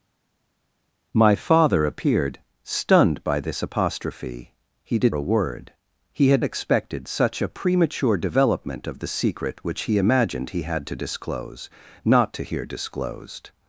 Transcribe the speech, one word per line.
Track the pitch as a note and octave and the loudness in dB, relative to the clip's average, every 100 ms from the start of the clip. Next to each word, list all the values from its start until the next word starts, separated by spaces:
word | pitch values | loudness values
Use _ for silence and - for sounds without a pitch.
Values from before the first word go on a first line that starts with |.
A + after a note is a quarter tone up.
| _ _ _ _ _ _ _ _ _ _ _ | _ _ _ _ _ _ _ _ _ _ _
My | A2 G#2+ G2+ | 4 4 4
father | - E3 D#3 F2+ | 4 4 4 2
appeared | D2+ - D3 G#2+ C#2 - _ _ | 0 0 0 2 0 -6 _ _
stunned | - - - F#3 G#2 D2+ | -8 -8 4 6 6 2
by | - D2 | -2 -2
this | C#2+ - | -4 -6
apostrophe. | F2 - F2+ - D#2+ - C2 A#1+ A#1 _ _ _ | -4 0 0 -2 -8 -6 -10 -10 -14 _ _ _
He | _ A2+ | _ 0
did | A#2 | 2
a | D2+ | 0
word. | D2 A2 D#2 A1+ - _ _ _ _ | 0 0 0 -6 -14 _ _ _ _
He | - C3+ | 0 4
had | C3+ | 4
expected | A#2+ - - B2 - C#2+ C2+ | 0 -6 0 0 0 -8 -8
such | - B2 - | 0 0 0
a | G2 | -6
premature | - F3+ F3+ E3 - B2+ G2 | -2 0 2 2 2 0 2
development | F2+ B2 C3 F2+ C#2+ C2 D#2 | 2 2 2 2 -2 -8 -8
of | C#2 | -8
the | C#2 | -8
secret | - A2+ - C2+ - | -2 -2 -2 -6 -4
which | E2+ D#2+ | -6 -4
he | - G#2 | 0 2
imagined | F#2+ C3 G#2+ B1 C2 | 4 2 0 -2 -4
he | F2 | -6
had | D#2+ D#2+ C#2+ | -2 -4 -4
to | C#2 | -8
disclose, | - - - C2 A#1 A1+ - - - - | -6 -8 -6 -6 -6 -14 -18 -20 -20 -4
not | A2 B2+ A2 | 2 4 2
to | - | -4
hear | E2 D2+ | -6 -4
disclosed. | C#2 C2+ - C2 B1+ A1 A1+ - - _ | -6 -8 -8 -6 -6 -6 -14 -16 -18 _